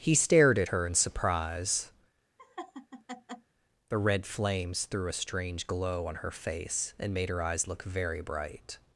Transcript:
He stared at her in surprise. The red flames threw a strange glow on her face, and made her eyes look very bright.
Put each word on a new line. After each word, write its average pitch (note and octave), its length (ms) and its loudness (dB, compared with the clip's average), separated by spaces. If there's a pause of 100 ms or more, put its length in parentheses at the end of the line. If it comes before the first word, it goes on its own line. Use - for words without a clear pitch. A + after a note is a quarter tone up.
He D#3+ 140 4
stared D3 420 8
at F#2 120 2
her F2 180 0
in F2 80 -4
surprise. F2 960 0 (2000)
The A2 100 0
red G2+ 280 2
flames F#2+ 600 -2
threw F#2+ 200 -2
a E2+ 60 -4
strange F2+ 560 -6
glow F2+ 400 -2
on E2+ 80 -6 (100)
her F2 60 -4
face, - 680 -6
and G#2 140 -4
made F#2 160 -2
her F2 140 -2
eyes E2 240 -2
look F2 160 -8
very F2 400 -4
bright. - 560 -8 (180)